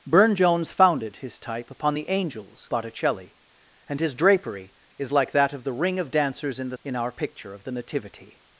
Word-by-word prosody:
Burne 205 +6 +7
Jones 175 -4 +3
founded 160 - +4
his 130 -4 -5
type 115 +1 -8
upon 150 +2 -1
the 150 +1 -5
angels 165 - -4
Botticelli, 115 -1 -3 0.5
and 145 0 -4
his 160 -4 0
drapery 150 - +2 0.3
is 140 -1 -4
like 140 -3 +3
that 140 0 +4
of 130 -3 -10
the 135 - -3
ring 185 +8 0
of 170 -8 -3
dancers 140 -2 0
in 130 -1 -5
the 125 - -8
in 135 -3 -6
our 120 0 -2
picture 100 -4 -8
of 100 -1 -17
the 130 - -8
'Nativity.' 125 -1 -7
140 Hz, 195 wpm, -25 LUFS, 120-165 Hz, 0.5 s, Burne